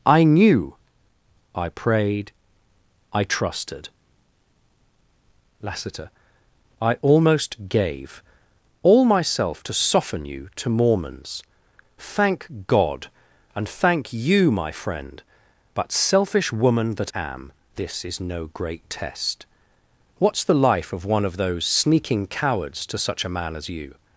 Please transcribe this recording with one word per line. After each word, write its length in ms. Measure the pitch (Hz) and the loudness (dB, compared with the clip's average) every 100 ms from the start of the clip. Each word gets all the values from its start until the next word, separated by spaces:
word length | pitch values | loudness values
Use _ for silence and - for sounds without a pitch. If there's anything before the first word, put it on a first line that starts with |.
I 180 | - 156 | 6 6
knew, 500 | 160 156 214 127 69 - _ _ _ _ _ _ _ | 8 8 6 6 0 -12 _ _ _ _ _ _ _
I 160 | 90 87 | -6 -6
prayed, 640 | - 117 110 104 104 101 _ _ _ _ _ _ _ _ | -2 0 2 2 -2 -6 _ _ _ _ _ _ _ _
I 100 | 104 | -2
trusted. 680 | 98 - 92 - - 71 - _ _ _ _ _ _ _ _ _ _ _ _ _ _ _ _ _ | -2 -2 -4 -4 -10 -12 -16 _ _ _ _ _ _ _ _ _ _ _ _ _ _ _ _ _
Lassiter, 480 | 104 - 101 - 80 _ _ _ _ _ _ _ | -10 -8 -10 -10 -16 _ _ _ _ _ _ _
I 140 | 113 120 | -2 2
almost 680 | 139 151 160 151 - - 98 | 4 6 6 2 -2 -10 -2
gave, 540 | 113 92 69 67 - _ _ _ _ _ _ | 0 0 -4 -12 -18 _ _ _ _ _ _
all 240 | 170 233 | 6 6
myself 560 | 247 196 160 - 95 76 | 6 2 0 -2 -2 -4
to 100 | - | -6
soften 520 | 104 - 190 - 85 | -2 2 2 0 -8
you 220 | 71 69 67 | -8 -12 -12
to 140 | - 127 | -8 -2
Mormons. 760 | 113 120 107 71 65 67 - - _ _ _ _ _ | 2 4 2 -2 -12 -14 -14 -16 _ _ _ _ _
Thank 480 | - - 202 185 - 117 | -8 0 0 -2 -8 -14
God, 420 | 92 113 80 67 - _ _ _ _ | 0 2 2 -4 -12 _ _ _ _
and 120 | - 104 | -8 -8
thank 440 | - 180 170 120 | 0 0 0 -4
you, 380 | 113 127 202 175 | -6 0 4 4
my 200 | 101 78 | 2 -4
friend... 520 | - - 78 69 73 _ _ _ _ _ | -6 -8 -8 -10 -16 _ _ _ _ _
But, 200 | - 90 | -6 -4
selfish 580 | - - 190 196 208 - | -2 2 2 2 -2 -2
woman 440 | 110 123 117 113 | 2 2 2 0
that 180 | 104 101 | -4 -6
am, 380 | 101 78 65 67 _ _ | -6 -8 -10 -16 _ _
this 320 | - 92 - 90 | -10 -8 -8 -10
is 140 | - | -8
no 300 | 90 87 80 | -6 -6 -8
great 300 | - 87 82 _ | -8 -8 -8 _
test. 560 | - 76 - - - - _ _ _ _ _ _ _ | -10 -10 -6 -8 -8 -18 _ _ _ _ _ _ _
What's 260 | 202 - | 0 0
the 100 | - | 0
life 380 | 151 131 95 - | 4 4 2 -2
of 140 | 92 95 | -8 -2
one 180 | 107 | 0
of 140 | 101 90 | 0 -2
those 260 | 92 87 | -2 -2
sneaking 640 | - - 151 156 - 110 98 | -2 0 2 0 0 -4 -2
cowards 600 | - 143 110 73 - - | -4 -2 -2 -4 -10 -10
to 120 | 104 | -6
such 260 | - 90 | -6 -4
a 60 | 92 | -6
man 260 | 90 85 78 | -4 -6 -8
as 140 | 78 | -10
you? 280 | 82 69 - _ | -10 -12 -16 _